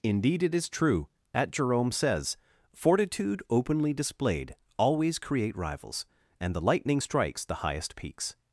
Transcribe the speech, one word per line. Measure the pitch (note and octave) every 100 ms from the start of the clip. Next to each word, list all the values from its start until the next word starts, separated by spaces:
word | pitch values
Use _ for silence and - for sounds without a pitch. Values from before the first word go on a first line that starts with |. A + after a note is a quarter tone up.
Indeed | A2+ G2+ A#2 F3
it | F3
is | E3+ -
true, | - D#3+ F#2 D2 _ _
at | B2 C#3
Jerome | - B2+ A#2+ B2
says: | A2+ D3 F2 C#2+ - _ _ _
'Fortitude | - D3+ F#3+ G3+ - G3 G3+ -
openly | A#2+ B2+ D#3 D3+
displayed | D3 D3 - C3 D#2 C2+ - _ -
always | A#2 D#3 D#3+ D#3+
create | - C#3 A2
rivals, | - D#3 D2 - - - _ _ _
and | F2+
the | E2+
lightning | F2 E3+ - C#3+
strikes | - D3 E2+ -
the | -
highest | D#2 D#2 C#2+ -
peaks.' | - C#2+ - - - _